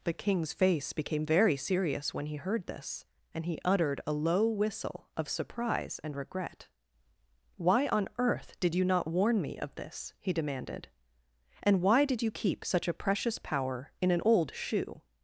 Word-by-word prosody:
The 170 Hz, -, 0 dB
King's 180 Hz, -4 st, -1 dB
face 180 Hz, -6 st, +2 dB
became 155 Hz, 0 st, -2 dB
very 165 Hz, +2 st, +5 dB
serious 155 Hz, -1 st, -1 dB
when 145 Hz, -, -4 dB
he 150 Hz, 0 st, -5 dB
heard 190 Hz, +5 st, -3 dB
this -, -, -7 dB, 0.3 s
and 160 Hz, 0 st, -5 dB
he 170 Hz, -2 st, -3 dB
uttered 170 Hz, -7 st, +2 dB
a 150 Hz, -, -1 dB
low 165 Hz, +8 st, +3 dB
whistle 215 Hz, -1 st, -2 dB
of -, -, -3 dB
surprise 235 Hz, -1 st, -2 dB
and 150 Hz, -2 st, -6 dB
regret. 165 Hz, +6 st, -6 dB, 0.9 s
"Why 190 Hz, +11 st, +4 dB
on 210 Hz, -7 st, +1 dB
earth 245 Hz, 0 st, -1 dB
did 175 Hz, -2 st, +1 dB
you 185 Hz, -, +3 dB
not 180 Hz, -3 st, +2 dB
warn 200 Hz, +7 st, +3 dB
me -, -, -5 dB
of -, -, -6 dB
this?" -, -, -8 dB
he 190 Hz, -2 st, -1 dB
demanded. 145 Hz, -6 st, -4 dB, 0.7 s
"And 200 Hz, -3 st, +5 dB
why 225 Hz, +10 st, +6 dB
did 260 Hz, -5 st, -1 dB
you 225 Hz, -, +1 dB
keep 200 Hz, -4 st, -2 dB
such 180 Hz, -1 st, +1 dB
a 170 Hz, -, +1 dB
precious 200 Hz, +6 st, 0 dB
power 130 Hz, -2 st, -3 dB
in 180 Hz, 0 st, +4 dB
an 175 Hz, -1 st, +2 dB
old 215 Hz, -, +4 dB
shoe? -, -, -3 dB
180 Hz, 175 wpm, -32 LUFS, 155-205 Hz, 0.9 s, why